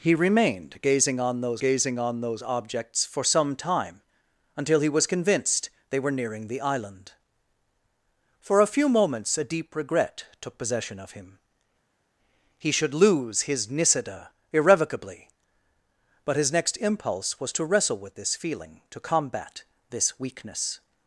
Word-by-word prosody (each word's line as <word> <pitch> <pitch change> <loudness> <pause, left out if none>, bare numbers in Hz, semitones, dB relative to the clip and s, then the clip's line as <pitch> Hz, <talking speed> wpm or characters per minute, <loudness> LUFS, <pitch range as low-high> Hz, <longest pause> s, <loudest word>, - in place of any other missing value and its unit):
He 165 0 +4
remained 175 - +2
gazing 135 -1 +3
on 125 0 -2
those 120 -2 -4
gazing 130 -1 +1
on 120 0 -3
those 115 -2 -5
objects 115 -2 -3
for 140 - -6
some 145 0 +3
time, 125 - -4 0.6
until 155 +2 +2
he 150 +1 +1
was 155 +1 +3
convinced 185 +2 +1 0.2
they 135 - 0
were 145 +1 -2
nearing 110 -5 -6
the 125 +4 -6
island. 100 -10 -5 1.3
For 200 +1 +4
a 210 0 +3
few 290 0 +3
moments 195 - +2
a 155 - -3
deep 165 0 -7
regret 155 -3 -2 0.2
took - - -13
possession 115 -4 -4
of 95 - -15
him: 95 -1 -20 1.2
he 150 - -2
should 155 0 +1
lose 150 - +4
his 130 -6 -3
Nisida 160 +3 +2 0.2
irrevocably! 155 +1 +3 1.0
But 145 - -1
his 150 -2 +2
next 170 -1 +1
impulse 210 - -3
was 130 -3 -5
to 165 - -1
wrestle 205 - +2
with 100 0 -16
this - - -2
feeling 80 -1 -9
to - - -14
combat 155 -5 -4 0.3
this - - 0
weakness. 130 -1 -6
135 Hz, 150 wpm, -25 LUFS, 115-160 Hz, 1.3 s, He